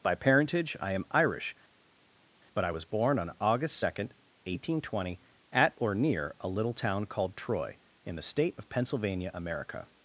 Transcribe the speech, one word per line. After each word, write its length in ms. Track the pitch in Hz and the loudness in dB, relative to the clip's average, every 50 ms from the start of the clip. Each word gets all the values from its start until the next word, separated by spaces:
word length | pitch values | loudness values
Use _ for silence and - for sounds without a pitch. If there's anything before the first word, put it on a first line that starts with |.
| - | 2
By 120 | 95 87 | 0 0
parentage 600 | - - 135 135 139 151 147 - 170 170 151 - - | 4 4 6 6 6 6 4 0 -2 -2 -2 -6 -6
I 120 | - 98 95 | -4 -2 -2
am 120 | 95 - - | -2 -4 2
Irish, 440 | - 147 165 123 82 - - - - - - _ _ _ _ _ _ _ _ _ _ _ _ _ _ _ - - _ | 2 4 4 4 2 -2 -6 -10 -12 -14 -20 _ _ _ _ _ _ _ _ _ _ _ _ _ _ _ -20 -6 _
but 100 | - 90 | -2 0
I 80 | 87 | 0
was 140 | 82 80 80 | -2 -4 -6
born 340 | - - 107 113 131 143 117 | -4 -2 0 2 2 2 0
on 140 | 85 85 - - | -2 -4 -6 0
August 400 | 104 107 117 123 151 151 - | 2 2 2 2 0 -2 -2
second, 360 | - - 87 - - 101 131 - _ _ _ _ _ _ | 0 0 0 0 -2 -6 -6 -8 _ _ _ _ _ _
eighteen 340 | 95 92 - - - 165 156 | -6 -6 -4 -2 -2 -2 -2
twenty, 380 | - - - 104 92 90 90 - - - - _ _ _ | -2 -2 -4 -2 -2 -2 -6 -8 -14 -20 -20 _ _ _
at 220 | - 127 143 165 - | 4 4 4 4 4
or 160 | - 120 107 98 | 0 0 0 2
near 400 | 101 135 160 113 80 73 73 - _ | 2 2 2 2 0 -2 -4 -6 _
a 80 | - | -4
little 260 | 92 92 101 110 120 117 | -2 -2 0 -2 -2 -2
town 320 | - - 110 95 101 104 | -2 -2 -2 0 -2 -4
called 300 | - - 107 95 90 98 | -4 -2 -2 -2 -2 -4
Troy, 420 | - - - 113 87 67 52 - - _ _ _ _ _ | -8 -4 -4 -2 -2 -2 -6 -8 -16 _ _ _ _ _
in 120 | 101 87 | -10 -8
the 80 | 80 78 | -4 -4
State 320 | - - 143 156 175 - | -2 0 0 0 0 -2
of 120 | - - _ | -8 -16 _
Pennsylvania, 600 | - 123 123 - - 120 107 101 95 92 90 92 - | -2 -2 -2 -2 -2 -2 -2 -2 -2 -2 -4 -6 -6
America. 540 | 90 87 85 82 73 - - - - - - _ _ | -6 -6 -4 -4 -6 -6 -8 -10 -12 -12 -14 _ _